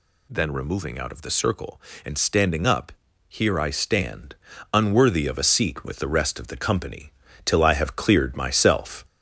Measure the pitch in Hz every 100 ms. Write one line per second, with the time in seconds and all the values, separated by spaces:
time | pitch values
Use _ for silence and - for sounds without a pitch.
0 | _ _ _ 107 78 69 67 98 78 62
1 | 62 - - - - - - - - -
2 | - 73 - 104 98 80 110 76 - -
3 | _ _ _ - 110 87 78 - - 104
4 | 62 50 - - - - - 107 107 107
5 | 131 82 71 64 - - 95 - - -
6 | 71 78 76 - - - - 95 67 -
7 | - _ _ - - 82 80 76 71 -
8 | - 90 65 64 65 - 98 69 - -
9 | - _